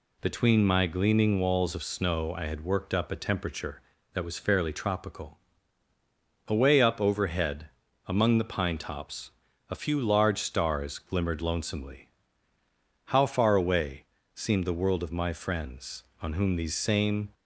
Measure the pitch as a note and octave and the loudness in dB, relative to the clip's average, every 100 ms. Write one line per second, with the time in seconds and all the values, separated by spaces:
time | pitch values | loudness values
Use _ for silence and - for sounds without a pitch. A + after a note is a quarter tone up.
0 | _ _ F#2+ - A#2+ A2 G2+ F#2 F#2 F2 | _ _ -6 2 4 6 6 4 2 2
1 | G2+ A2 G#2+ G2 F#2 F#2 F2+ E2 - - | 2 4 4 2 2 2 0 -4 -8 -4
2 | F#2 E2 D#2+ E2+ D#2 D2+ E2 G2 - F#2 | -2 0 -4 -4 -6 -6 -2 -4 0 -4
3 | - F2+ - G2 - - D2+ C#2+ _ _ | -2 -6 -2 -2 -4 -6 -10 -10 _ _
4 | _ F#2+ E2+ - - G2 E2 D#2 G#2 F#2 | _ -8 -6 -4 0 2 0 -4 -6 -6
5 | F2+ - D#2+ - _ _ _ _ _ _ | -8 -12 -16 -16 _ _ _ _ _ _
6 | _ _ _ _ - A2 C3+ D3 A#2 A2+ | _ _ _ _ -2 2 6 6 4 4
7 | G2+ G2+ F#2+ E2+ D#2 D2 D#2 _ _ _ | 0 2 -2 0 -2 -4 -12 _ _ _
8 | - F#2+ A#2 A2+ A2 - F2 E2 - C#2+ | -4 2 4 2 0 -2 -2 -2 -6 -10
9 | C#2+ - - _ _ _ _ G2 - D3 | -10 -14 -14 _ _ _ _ -8 -4 -2
10 | A2+ G#2 G#2+ G2+ - G2+ E2 D2+ D2 - | 2 4 4 2 -2 0 0 0 -4 -10
11 | _ F#2 E2+ D#2 E2+ E2+ - D#2 C2+ C2+ | _ -2 -2 -2 -2 -2 -4 -8 -10 -14
12 | - _ _ _ _ _ _ _ _ _ | -20 _ _ _ _ _ _ _ _ _
13 | - C3+ C#3 - A2 G2+ F2 F2+ D2 C2+ | 0 2 2 2 4 4 4 0 0 -8
14 | _ _ _ - - G2+ F2+ E2+ F#2+ F#2 | _ _ _ -10 0 0 0 0 0 0
15 | E2 E2+ F2 D#2+ - F2 D2 B1+ - - | -2 -2 -2 -4 -4 -4 -4 -10 -14 -16
16 | _ _ D#2+ D#2+ G2 F2 E2 - - G#2 | _ _ -6 -2 0 0 -2 -4 0 2
17 | G#2 G#2 G#2 _ | 2 -2 -6 _